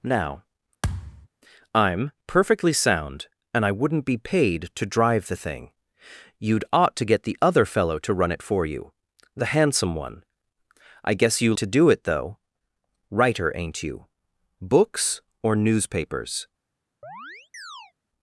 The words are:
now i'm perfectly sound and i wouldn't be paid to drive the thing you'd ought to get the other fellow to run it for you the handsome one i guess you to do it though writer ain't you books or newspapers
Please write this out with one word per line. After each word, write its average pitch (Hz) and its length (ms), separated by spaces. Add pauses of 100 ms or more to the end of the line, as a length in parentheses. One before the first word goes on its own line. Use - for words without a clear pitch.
now 92 400 (1300)
i'm 104 380 (140)
perfectly 180 480
sound 76 540 (260)
and 113 100
i 101 80
wouldn't 139 340
be 123 120
paid 95 560
to - 120
drive 113 420
the 90 80
thing 65 360 (680)
you'd 110 340
ought - 240
to 117 100
get 101 180
the - 160
other 151 260
fellow 82 340
to 107 140
run 87 180
it 78 100
for 92 240
you 69 260 (420)
the 131 120
handsome 139 500
one 64 280 (800)
i 107 80
guess 110 260
you 113 140
to 107 120
do 139 240
it - 140
though 78 340 (720)
writer 107 480
ain't 82 240
you 69 240 (560)
books - 600 (200)
or 110 140
newspapers 101 920 (1800)